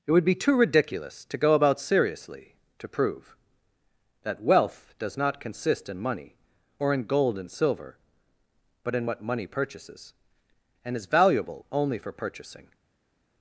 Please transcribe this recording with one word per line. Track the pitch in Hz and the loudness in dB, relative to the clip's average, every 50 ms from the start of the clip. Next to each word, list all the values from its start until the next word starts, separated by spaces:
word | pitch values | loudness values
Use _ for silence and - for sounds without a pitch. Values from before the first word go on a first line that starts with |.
| _ | _
It | - | 4
would | 156 175 160 | 4 4 6
be | 170 180 | 4 0
too | 185 - 277 285 | 2 2 2 4
ridiculous | 247 240 160 143 156 - - - 85 76 67 - - - | 4 4 6 6 2 2 2 -6 -8 -8 -10 -14 -18 -12
to | _ - | _ -4
go | 123 151 151 156 | 0 4 4 4
about | 147 147 143 135 - | 6 6 4 2 0
seriously | - - 196 185 139 98 78 - - - 73 67 67 - _ _ _ _ _ _ | -2 0 2 2 2 2 -2 -8 -14 -16 -16 -16 -18 -20 _ _ _ _ _ _
to | - | -14
prove, | 110 - - 139 104 78 - - - - _ _ _ _ _ _ _ _ _ _ _ _ _ _ _ _ _ _ | -10 -2 -2 -2 -2 -2 -6 -16 -20 -20 _ _ _ _ _ _ _ _ _ _ _ _ _ _ _ _ _ _
that | 107 98 - | -8 -8 -4
wealth | 107 131 185 170 113 98 - - - _ _ | 2 4 4 4 4 2 -4 -14 -20 _ _
does | _ 113 104 - | _ -8 -6 -4
not | 135 143 143 139 - | -2 -2 -2 -4 -6
consist | - 117 101 - - 123 113 - - - | -12 -12 -12 -4 -2 -2 -2 -2 -4 -12
in | 95 90 | -10 -6
money, | 107 127 117 85 69 69 _ _ _ _ _ _ _ _ _ _ | -4 -4 -4 -6 -10 -16 _ _ _ _ _ _ _ _ _ _
or | 143 143 143 | -2 -2 0
in | 135 113 | -2 -2
gold | - 139 143 139 127 107 | 0 0 2 2 2 0
and | 95 92 90 | -4 -8 -10
silver; | - - 156 147 113 82 73 65 - _ _ _ _ _ _ _ _ _ _ _ _ _ _ _ _ _ _ | -4 -2 0 0 0 -2 -8 -18 -18 _ _ _ _ _ _ _ _ _ _ _ _ _ _ _ _ _ _
but | 120 120 | -4 -4
in | 120 120 | -2 -2
what | 117 113 - | -2 -4 -4
money | 107 113 123 120 98 87 | -4 -4 -4 -4 -4 -6
purchases, | - 135 139 - - - - - - - - - _ _ _ _ _ _ _ _ _ _ _ _ _ _ _ | -4 -4 -4 -4 -6 -18 -16 -18 -20 -20 -20 -20 _ _ _ _ _ _ _ _ _ _ _ _ _ _ _
and | 123 123 | -8 -8
is | 117 101 | -8 -4
valuable | - - 160 185 196 151 107 87 85 78 67 - _ | 0 4 4 4 6 4 2 -2 -4 -10 -14 -12 _
only | - 147 147 143 123 | -2 -2 -2 -2 -4
for | 101 - 101 | -4 -6 -10
purchasing. | - - 110 98 - - - - - - 69 _ _ _ _ _ _ _ _ _ _ _ _ _ _ _ | -10 -6 -8 -8 -8 -10 -18 -18 -18 -20 -20 _ _ _ _ _ _ _ _ _ _ _ _ _ _ _